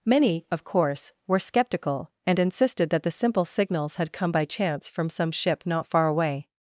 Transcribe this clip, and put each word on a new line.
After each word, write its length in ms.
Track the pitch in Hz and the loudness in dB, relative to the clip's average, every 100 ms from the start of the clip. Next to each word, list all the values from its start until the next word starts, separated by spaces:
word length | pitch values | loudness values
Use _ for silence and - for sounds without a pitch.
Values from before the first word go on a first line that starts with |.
Many, 400 | 220 269 262 165 _ | 4 4 4 2 _
of 120 | 160 | -6
course, 500 | - 185 147 143 - _ - | -2 0 0 -2 -10 _ -2
were 120 | 190 | -2
skeptical, 720 | - 240 247 175 151 139 160 _ | 2 0 0 -2 -2 -4 -6 _
and 140 | - 180 | 0 2
insisted 500 | 180 - 262 - 165 | 2 2 0 2 0
that 140 | 160 | 0
the 80 | 170 | -2
simple 340 | - 233 214 | -2 0 0
signals 500 | 170 - 202 170 147 | -2 -2 0 0 -2
had 180 | - 160 | -4 -6
come 180 | - 180 | -2 0
by 140 | 160 | 0
chance 420 | 151 - 190 147 - | -2 -2 -2 -2 -6
from 220 | - 165 | -4 -4
some 220 | - 165 | -2 -2
ship 320 | 160 180 156 | 0 -2 -2
not 220 | 175 165 - | -2 -4 0
far 220 | 165 160 | 2 2
away. 420 | 156 160 139 - _ | 2 0 -2 -10 _